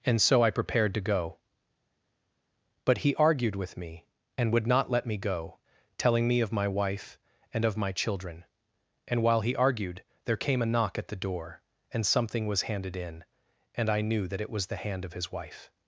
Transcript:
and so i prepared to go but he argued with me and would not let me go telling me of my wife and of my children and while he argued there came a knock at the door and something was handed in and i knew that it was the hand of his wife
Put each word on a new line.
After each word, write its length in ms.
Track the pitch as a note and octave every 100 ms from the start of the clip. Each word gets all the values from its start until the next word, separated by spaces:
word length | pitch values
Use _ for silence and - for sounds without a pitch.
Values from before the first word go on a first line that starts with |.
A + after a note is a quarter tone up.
and 160 | - A#2
so 220 | - B2+
i 80 | A#2
prepared 440 | A2 G#2+ B2 G#2+
to 60 | G#2
go 360 | G2+ G2 E2+ - _ _ _ _ _ _ _ _ _ _ _ _ _ _ -
but 140 | B2
he 140 | C#3+ -
argued 400 | D#3 D3 A#2 G2
with 200 | F#2 -
me 300 | E2+ E2+ _ _ _ -
and 160 | A#2
would 140 | A#2 A2
not 240 | B2+ -
let 160 | A#2+ A#2
me 100 | G#2
go 400 | G2+ F2+ E2 - _ _ _ -
telling 300 | B2 A#2 A#2+
me 120 | A#2+
of 120 | A2
my 160 | G#2+ G2+
wife 500 | G2 G2 G2+ - - _ _ _
and 140 | A2+
of 120 | A2+ G2+
my 140 | G2
children 540 | F#2+ - G2 F#2 E2 - _ _ _ _ _ -
and 160 | A#2+
while 180 | A2+ A2+
he 140 | G#2+
argued 480 | B2+ C3 A#2 F#2 F2 _ _
there 120 | - A2
came 240 | - B2+
a 100 | A2+
knock 280 | A#2 G#2 -
at 80 | -
the 80 |
door 460 | F#2+ F#2+ F2+ E2 - _ _ _
and 120 | A#2
something 440 | A2 B2+ A#2 A#2 G#2+
was 140 | G2+
handed 340 | - G#2 F#2 F2+
in 280 | F2 E2 - _ _ _ _ -
and 120 | A2
i 140 | G#2+
knew 240 | G#2+ A2 F#2
that 160 | F#2+
it 80 | G#2
was 160 | A2 -
the 160 | F#2+
hand 220 | G#2+ F#2+
of 100 | F2+
his 180 | F2+ -
wife 380 | F2+ D#2 - - _